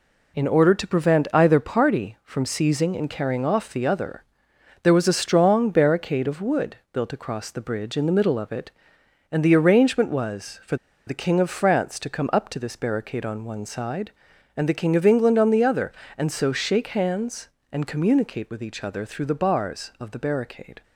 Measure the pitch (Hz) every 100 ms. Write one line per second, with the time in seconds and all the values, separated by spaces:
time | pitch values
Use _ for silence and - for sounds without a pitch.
0 | _ _ _ - 139 156 160 202 - 175
1 | 165 160 143 151 165 151 - 226 294 180
2 | 101 - _ - 131 - 151 143 165 -
3 | 147 - 135 127 135 220 - 127 127 185
4 | 101 - _ _ _ _ _ _ 175 170
5 | 180 175 - 170 175 214 233 170 147 170
6 | - 135 131 151 208 294 - - _ 131
7 | 117 - - 110 - - 113 110 110 147
8 | 151 190 202 120 104 113 - _ _ _
9 | _ _ _ 160 156 160 165 214 262 -
10 | 220 143 113 104 - - - 143 _ _
11 | - 135 180 175 180 - 196 151 95 -
12 | 139 - 143 196 - 131 117 - 123 110
13 | - 123 113 107 113 107 104 - 117 151
14 | 214 _ _ _ _ - 151 160 170 165
15 | 190 233 226 226 220 220 247 175 104 -
16 | - - 151 - 139 135 - 208 - 220
17 | 180 185 233 - - _ _ 143 147 151
18 | 180 277 233 - 110 117 110 - 104 101
19 | 107 - 143 147 185 156 98 76 - _
20 | 117 120 143 143 120 - - - _